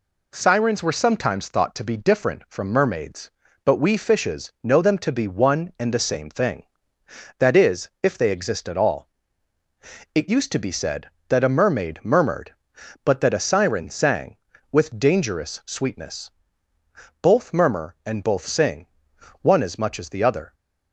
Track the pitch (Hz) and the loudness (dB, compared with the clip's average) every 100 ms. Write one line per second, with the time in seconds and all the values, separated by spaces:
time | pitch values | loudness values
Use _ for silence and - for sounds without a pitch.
0 | _ _ _ - 190 196 226 208 165 - | _ _ _ 0 2 2 0 -2 -4 0
1 | 233 220 113 98 - 107 85 - 110 110 | 0 2 -2 -4 -4 -2 -2 -2 -8 0
2 | 185 208 110 73 _ - 98 120 139 85 | 2 2 0 -6 _ -8 -2 0 0 -2
3 | 76 - - _ _ _ - 135 165 214 | -10 -14 -20 _ _ _ 0 2 2 0
4 | - 214 - 76 - _ 113 143 185 196 | 0 0 0 -8 -12 _ 2 4 4 0
5 | - 120 104 92 131 147 175 - 120 113 | -4 -4 -4 2 2 2 -4 -6 -4 -2
6 | - 76 76 - 123 71 _ _ _ _ | -4 -6 -8 -4 -4 -4 _ _ _ _
7 | _ - - _ 127 147 139 90 - _ | _ -20 -20 _ 4 6 4 0 -10 _
8 | 190 - 113 92 90 104 - 87 104 73 | -4 0 -2 0 -4 -6 -6 0 0 0
9 | _ _ _ _ _ _ _ _ - - | _ _ _ _ _ _ _ _ -20 -20
10 | - 156 151 247 - 135 101 - 87 73 | -4 -4 0 -2 0 -4 -4 -4 -4 -6
11 | - _ _ 127 131 131 202 127 85 80 | -12 _ _ 0 2 2 2 0 -4 -8
12 | 104 160 135 - - _ _ _ - - | 0 2 2 -4 -12 _ _ _ -20 -4
13 | - 131 131 107 - 190 202 101 78 - | 0 2 2 0 0 2 2 -2 -6 -2
14 | 151 95 64 - _ _ _ 147 151 110 | 0 0 -6 -18 _ _ _ 0 2 2
15 | 135 190 123 87 - - - - 131 - | 2 2 -2 -6 -8 -12 -14 -6 -6 -6
16 | 73 - - _ _ _ _ _ _ - | -14 -14 -18 _ _ _ _ _ _ -20
17 | - _ 165 233 - 165 165 90 80 _ | -20 _ 4 4 2 0 2 0 -8 _
18 | - 110 110 98 - - 139 76 - _ | -8 -4 -2 -2 -4 0 0 -2 -16 _
19 | _ _ - _ 147 185 92 - 107 - | _ _ -20 _ 2 2 0 -4 -6 -6
20 | 87 98 117 98 73 _ _ _ _ | -12 0 0 0 -14 _ _ _ _